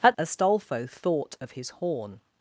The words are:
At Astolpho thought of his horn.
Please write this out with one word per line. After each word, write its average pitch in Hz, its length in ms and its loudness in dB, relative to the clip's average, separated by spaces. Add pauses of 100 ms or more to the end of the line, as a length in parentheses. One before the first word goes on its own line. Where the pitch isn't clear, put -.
At 247 140 6
Astolpho 170 720 0
thought 156 520 -4
of 127 120 -12
his 127 180 -12
horn. 110 500 -8 (200)